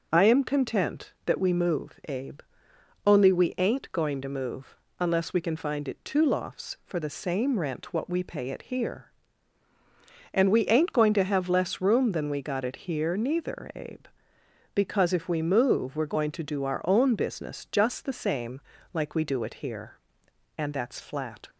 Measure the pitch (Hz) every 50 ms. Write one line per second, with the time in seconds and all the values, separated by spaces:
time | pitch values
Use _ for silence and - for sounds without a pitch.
0 | _ _ - 170 190 214 240 277 254 - 277 277 262 - - 208 165 117 - 143
1 | - - _ _ _ - 165 - 185 185 175 175 175 175 165 - - 160 - -
2 | - - 139 127 135 135 139 143 _ _ _ _ _ _ _ _ _ _ _ _
3 | _ 202 208 208 202 190 185 170 180 165 - - 185 196 247 277 - - - 175
4 | 160 151 143 139 127 139 139 135 131 123 92 127 139 - - _ _ _ _ _
5 | 175 170 170 165 165 - - 180 - 170 160 156 - 151 151 147 143 139 - _
6 | _ - - 294 320 285 180 123 - - - - - - - _ _ _ - 170
7 | 151 147 - - - 180 175 196 240 285 262 196 160 139 127 - - - - 160
8 | - - 175 180 180 - - 156 123 131 127 - - - 254 254 233 139 78 131
9 | - _ _ _ _ _ _ _ _ _ _ _ _ _ _ _ _ _ _ _
10 | _ - - - - - - 190 190 196 202 233 - - 220 269 339 - - 247
11 | 220 214 208 202 185 185 202 190 175 185 180 180 185 180 - - 180 196 220 262
12 | 262 233 170 156 147 147 143 143 131 - 139 135 131 127 - - - - 160 151
13 | 156 165 180 202 226 269 320 339 - - - - - - - - - - - -
14 | - - _ _ _ _ _ _ _ _ _ _ _ _ _ 208 202 - - 208
15 | 180 170 185 170 - - 170 160 160 165 185 220 269 277 185 143 123 131 131 151
16 | 156 147 - 156 151 151 - - 151 143 151 139 135 135 135 - - - 190 226
17 | 269 269 233 - 139 90 - - - 64 - - - _ - 202 208 240 - -
18 | - 277 254 - - 214 151 123 120 117 127 139 _ - - - - _ - 165
19 | 151 147 - 160 156 - 139 123 113 113 - - - 131 113 104 104 113 - _
20 | _ _ _ _ _ _ _ _ _ _ _ - 151 147 143 135 123 120 - -
21 | - - - 143 131 117 110 - - - _